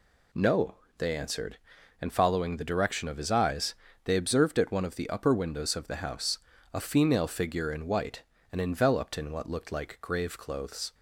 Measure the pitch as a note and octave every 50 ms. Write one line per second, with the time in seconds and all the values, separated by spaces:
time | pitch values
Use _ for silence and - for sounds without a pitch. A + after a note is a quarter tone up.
0 | _ _ _ _ _ _ _ - F#2+ A2 D#3+ F#3 G2 - - _ _ _ _ -
1 | E2+ E2+ D#2+ D2+ C#2+ - - - G#1+ G1+ - - _ - - - - _ _ _
2 | - F2 - - F#2 F2+ F#2 F#2 F2 E2+ F2 E2 F2 E2 E2+ F2+ G2 G2+ - -
3 | - D#2 D2 C#2+ D2+ E2 A2 A#2 G#2+ D#2 C#2 - - - - _ - - - _
4 | _ - F#2+ F#2+ F2+ - - C3 D3+ D3+ - B2 - - G2+ F#2+ F#2 E2+ - -
5 | F2 - - G#2 - D3 C3 G2 F2+ E2 D2+ D2 D2+ - - E2 D2+ - - D#2+
6 | F2+ D2 B1+ - - - - - _ _ - - _ - - - - - - C#3+
7 | D3+ D3+ C#3 G2+ E2 D#2 - - F2+ E2 - E2+ D#2+ D2+ D2+ D#2 D#2 E2+ G#2 G#2
8 | - - - - _ _ _ _ _ _ - F#2 F#2 F2+ F2 - B2 C3+ B2+ D#2
9 | - - - D#2+ D2+ D2 D#2 D#2 - - E2 D#2+ - - D#2 D2+ D2 - - _
10 | - - F2 F2 F2 F2 - - - - C#2+ C#2 C#2 - - - - - _ _